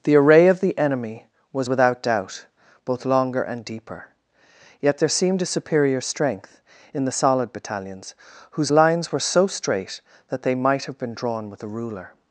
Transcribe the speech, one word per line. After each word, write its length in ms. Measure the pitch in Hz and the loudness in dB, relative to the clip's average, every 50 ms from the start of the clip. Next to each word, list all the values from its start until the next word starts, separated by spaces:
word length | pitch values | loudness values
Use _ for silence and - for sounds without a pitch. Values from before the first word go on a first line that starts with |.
| _ | _
The 120 | 151 147 | 4 4
array 320 | 147 139 147 156 160 175 | 6 8 8 8 8 8
of 140 | 185 185 180 | 6 4 4
the 160 | - 185 - | 0 -2 0
enemy 500 | - 151 143 139 127 117 110 113 117 _ _ _ _ _ _ - | 0 -2 -2 -2 -4 -6 -10 -12 -14 _ _ _ _ _ _ -6
was, 160 | 135 131 | -4 -2
without 360 | 120 131 123 127 123 123 - | -2 2 4 4 2 2 0
doubt, 440 | - 120 113 104 95 98 - - - _ _ _ _ _ _ _ _ | -2 0 0 0 -2 -6 -14 -18 -20 _ _ _ _ _ _ _ _
both 200 | - 127 123 - | -6 -6 -4 0
longer 380 | 127 131 131 131 127 123 127 | 0 2 2 0 0 -2 -4
and 220 | - - 123 120 107 | -4 -4 -8 -10 -10
deeper. 420 | - 113 110 _ - 92 82 - _ _ _ _ _ _ _ _ _ _ _ - - _ _ | -12 -12 -12 _ -14 -16 -16 -16 _ _ _ _ _ _ _ _ _ _ _ -20 -20 _ _
Yet 180 | - 143 143 - | 0 0 2 2
there 100 | 160 147 | 0 0
seemed 340 | - - 190 180 190 185 | 0 0 0 0 0 -2
a 40 | 180 | -4
superior 540 | - - 165 - - 165 151 143 139 131 127 | -4 -4 -6 -4 0 0 2 2 2 0 -2
strength 600 | - - - - 156 135 104 95 - _ _ _ _ _ - - - _ - | -4 -8 -4 -2 -2 -2 -2 -4 -12 _ _ _ _ _ -20 -20 -20 _ -6
in 100 | 147 135 | -4 -4
the 80 | 131 | -4
solid 400 | 123 - 151 135 131 131 123 113 | -2 0 2 2 2 2 -2 -4
battalions, 640 | - 104 - - 110 101 95 95 95 95 98 - - _ - - - - - _ | -8 -14 -10 -8 -8 -8 -8 -10 -14 -14 -16 -20 -20 _ -20 -20 -20 -20 -20 _
whose 200 | - - 151 135 | -6 -4 -2 2
lines 400 | 147 156 160 165 165 170 165 - | 4 6 6 6 4 0 -4 -4
were 80 | - 139 | -6 -6
so 280 | - - - 175 190 | -4 0 2 2 2
straight 540 | 196 - - - 147 113 95 95 - - - _ _ _ _ _ _ | 2 -2 -6 -4 -2 -2 -2 -4 -8 -14 -18 _ _ _ _ _ _
that 140 | 139 127 | -10 -4
they 120 | - 131 127 | -2 -2 -2
might 300 | 127 127 135 139 139 - | 0 0 0 0 0 -4
have 140 | - 131 _ | -10 -10 _
been 160 | 131 120 113 | -10 -10 -8
drawn 340 | - 127 120 113 110 107 104 | -6 -6 -6 -6 -6 -8 -10
with 140 | 98 _ | -12 _
a 40 | - | -12
ruler. 460 | 104 107 113 117 117 107 95 87 - _ _ _ _ | -10 -8 -8 -8 -8 -10 -12 -14 -16 _ _ _ _